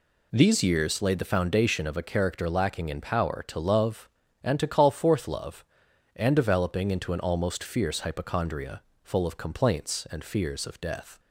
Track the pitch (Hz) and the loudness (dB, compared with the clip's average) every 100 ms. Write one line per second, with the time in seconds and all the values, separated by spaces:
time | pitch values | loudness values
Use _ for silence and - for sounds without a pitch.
0 | _ _ _ 113 196 220 95 82 78 - | _ _ _ 6 6 6 4 2 0 0
1 | 98 92 - 98 90 107 117 - 78 78 | 0 0 0 2 4 2 2 0 -4 -6
2 | - 107 92 - 85 87 95 - 82 73 | -4 0 0 -2 -2 0 0 -2 -6 -6
3 | - 117 92 - - 82 82 107 113 107 | -2 0 0 -4 -8 -4 2 2 2 -4
4 | - _ _ _ - 143 151 - 143 - | -20 _ _ _ -4 -2 0 4 4 4
5 | 165 156 - 67 - - _ _ _ _ | 2 2 0 -6 -8 -14 _ _ _ _
6 | _ - 117 147 113 92 90 95 98 92 | _ -2 2 4 4 2 2 -2 -2 -2
7 | - 87 90 87 87 - - 127 85 - | -2 -2 0 0 -2 -4 -6 -2 -2 -2
8 | - 80 - 90 82 78 67 98 _ _ | -6 -6 -4 -2 -2 -4 -8 -12 _ _
9 | - 95 87 - 80 - 127 85 - - | -4 -2 -2 -4 -10 0 2 2 -4 -8
10 | - 80 - 107 80 69 - - 85 - | -8 -12 -6 -4 -4 -6 -10 -8 -8 -8
11 | - - _ | -12 -20 _